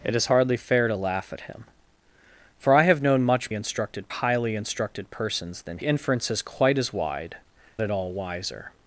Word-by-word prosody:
It - - -2
is 115 - +2
hardly 125 -1 +4
fair 120 0 +2
to 110 - -1
laugh 95 -1 -3
at - - -11
him, - - -15 0.9
for 135 0 +6
I 150 - +9
have 175 -4 +5
known 135 -2 +4
much 125 -1 +1
instructed 105 0 -5
highly 120 -2 0
instructed 105 +1 -5
persons 85 +1 -5
than 85 0 -11
inferences 135 -6 0
quite 135 +1 +2
as 125 - 0
wide, - - -5 0.5
at 105 -1 -1
all 95 -3 -3
wiser. 90 -1 -7
120 Hz, 170 wpm, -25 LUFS, 100-130 Hz, 0.9 s, I